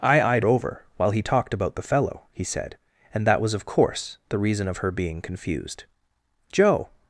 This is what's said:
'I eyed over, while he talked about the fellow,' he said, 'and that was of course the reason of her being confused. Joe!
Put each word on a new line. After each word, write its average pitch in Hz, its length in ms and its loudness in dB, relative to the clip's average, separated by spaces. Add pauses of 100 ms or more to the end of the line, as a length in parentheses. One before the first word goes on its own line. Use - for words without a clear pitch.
'I 139 200 4
eyed 120 240 2
over, - 380 0 (140)
while 95 140 2
he 107 120 0
talked - 300 0
about 98 220 -4
the - 80 -8
fellow,' - 400 -2 (100)
he 95 100 -8
said, - 340 -8 (380)
'and 107 120 0
that 98 140 4
was 110 140 -2
of 98 120 -6
course - 520 0 (120)
the 107 80 -2
reason 104 300 0
of 92 100 -4
her 95 140 -2
being 85 300 -4
confused. - 600 -8 (680)
Joe! 190 380 4 (200)